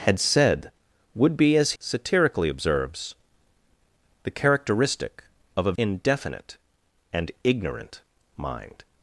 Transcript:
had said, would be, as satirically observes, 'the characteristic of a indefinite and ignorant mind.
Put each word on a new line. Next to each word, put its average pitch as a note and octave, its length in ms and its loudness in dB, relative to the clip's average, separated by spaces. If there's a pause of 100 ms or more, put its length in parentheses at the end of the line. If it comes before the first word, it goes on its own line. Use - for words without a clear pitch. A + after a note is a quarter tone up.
had F#2+ 180 0
said, G#2 520 2 (420)
would D3 240 2
be, D3+ 180 4
as D3 220 2
satirically B2+ 720 0
observes, C#2 640 -2 (1080)
'the - 80 -4
characteristic C3+ 920 0 (360)
of F#2 80 0
a F#2 120 0
indefinite G#2 800 -2 (560)
and E2 180 -2 (120)
ignorant A2 580 -4 (360)
mind. G#1+ 480 -10 (180)